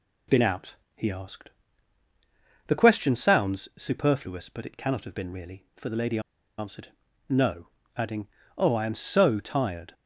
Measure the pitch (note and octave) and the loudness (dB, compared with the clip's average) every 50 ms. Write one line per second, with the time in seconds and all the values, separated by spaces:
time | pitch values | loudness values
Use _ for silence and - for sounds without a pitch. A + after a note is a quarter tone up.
0 | _ _ _ _ _ - C#3 A#2+ A#2+ G2+ F#2 F#2 - - - _ _ _ _ _ | _ _ _ _ _ 2 4 4 4 4 0 -2 -10 -18 -20 _ _ _ _ _
1 | - G#2+ F#2+ F#2 F#2+ F#2+ - - - - _ _ _ _ _ _ _ _ _ _ | -6 -6 -4 -6 -12 -14 -16 -20 -20 -20 _ _ _ _ _ _ _ _ _ _
2 | _ _ _ _ _ _ _ _ _ _ _ _ _ - C#3+ - - A#3 G#3+ - | _ _ _ _ _ _ _ _ _ _ _ _ _ -2 2 6 8 6 6 6
3 | - D3 B2+ - - - G3 C#3+ G2+ G2 G2 - - - _ - - - C3 - | 2 0 0 2 4 4 4 4 4 0 -4 -4 -8 -16 _ -14 -6 -6 -6 0
4 | - C#3+ C#3 C3+ - F#2+ F2+ F2 - - _ A#2+ G#2+ - - - - - F#2 F2+ | 0 0 0 0 -4 -10 -10 -12 -12 -12 _ -10 -10 -10 -12 -6 -4 -4 -4 -4
5 | - - - - F#2+ F2+ F2+ F#2 E2+ F2 F#2 F#2 _ _ _ - - B2+ A2 A2+ | -6 -10 -8 -8 -8 -8 -8 -10 -12 -12 -16 -18 _ _ _ -10 -8 -4 -4 -2
6 | A#2 A#2+ A#2 A2 G#2+ _ _ _ _ _ _ - G#2+ G2 - - - - _ _ | -2 -2 -2 -4 -4 _ _ _ _ _ _ -10 -10 -10 -12 -16 -18 -20 _ _
7 | _ _ _ _ _ - C3+ C3 C3+ G#2+ E2 E2+ E2+ _ _ _ _ _ _ - | _ _ _ _ _ 0 2 2 2 2 0 -6 -14 _ _ _ _ _ _ -6
8 | A#2 A2 A2 G#2+ G2+ _ _ _ _ _ _ - G3 D#3 A#2+ A2 A2 A2+ A2 - | -4 -4 -4 -8 -8 _ _ _ _ _ _ 0 2 2 2 0 -2 -4 -4 -6
9 | - - - G3 G3 D3 A2 G#2 - - - C#3 C3 G2+ F2 E2+ E2+ - _ _ | -8 -2 2 4 4 4 4 0 -4 -2 -2 -2 -2 -2 -4 -8 -12 -16 _ _
10 | _ | _